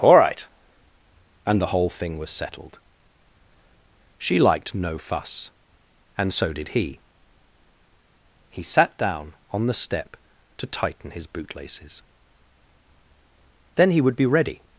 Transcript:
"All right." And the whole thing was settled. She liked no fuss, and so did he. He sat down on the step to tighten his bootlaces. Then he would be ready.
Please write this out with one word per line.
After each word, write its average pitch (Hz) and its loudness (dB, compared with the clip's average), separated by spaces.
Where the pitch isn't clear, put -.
"All 139 10
right." 113 4
And 104 2
the 85 -2
whole 90 0
thing 82 -8
was 78 -8
settled. - -10
She - 0
liked 90 2
no 85 -4
fuss, - -8
and 98 0
so 82 0
did 76 -10
he. 85 -4
He - -12
sat - 2
down 78 -4
on 107 -2
the 120 -2
step - -4
to - -8
tighten - -6
his 82 -10
bootlaces. - -12
Then 185 6
he 165 4
would 127 4
be 135 2
ready. 135 0